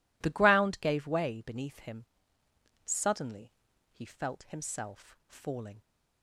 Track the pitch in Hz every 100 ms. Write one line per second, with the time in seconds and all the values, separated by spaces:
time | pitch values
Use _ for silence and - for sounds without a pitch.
0 | _ _ 160 - 202 196 202 185 156 151
1 | 143 160 156 113 113 117 139 - - 113
2 | 113 _ _ _ _ _ _ _ - -
3 | 202 208 135 104 113 _ _ _ _ _
4 | 117 - 139 - - 156 151 - 107 98
5 | - - _ - - 127 104 107 _ _
6 | _ _